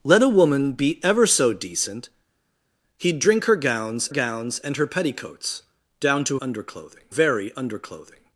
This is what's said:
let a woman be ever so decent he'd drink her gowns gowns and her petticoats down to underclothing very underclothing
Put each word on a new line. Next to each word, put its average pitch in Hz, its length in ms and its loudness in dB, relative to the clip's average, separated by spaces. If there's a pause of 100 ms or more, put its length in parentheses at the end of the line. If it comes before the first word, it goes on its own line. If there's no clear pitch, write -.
let 190 200 6
a 269 60 6
woman 143 420 4
be 143 320 -2
ever 208 240 4
so 123 260 2
decent 95 560 -8 (920)
he'd 175 180 0
drink 214 280 4
her 226 100 4
gowns 117 520 -4
gowns 120 520 -6
and 143 180 -8
her 147 100 0
petticoats - 760 -6 (360)
down 143 240 0
to 139 180 -4
underclothing 107 680 -12
very 117 480 0
underclothing 107 640 -10 (160)